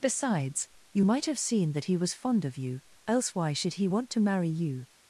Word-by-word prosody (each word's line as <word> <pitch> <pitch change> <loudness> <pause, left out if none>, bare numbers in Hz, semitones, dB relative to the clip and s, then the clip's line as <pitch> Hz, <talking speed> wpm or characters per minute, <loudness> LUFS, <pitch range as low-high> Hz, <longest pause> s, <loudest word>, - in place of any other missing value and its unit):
Besides, 215 - +1 0.3
you 200 -2 +5
might 235 +10 +4
have 300 -8 0
seen 190 -10 +2
that 145 -2 -4
he 185 - +2
was 180 +1 0
fond 240 -8 0
of 135 -3 -5
you; 130 -1 -6 0.3
else 240 +1 +2
why 165 -5 0
should 160 +5 -1
he 195 +3 0
want 215 +7 0
to 230 - -1
marry 195 -5 +3
you?" 145 -6 -3
185 Hz, 225 wpm, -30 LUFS, 150-225 Hz, 0.3 s, you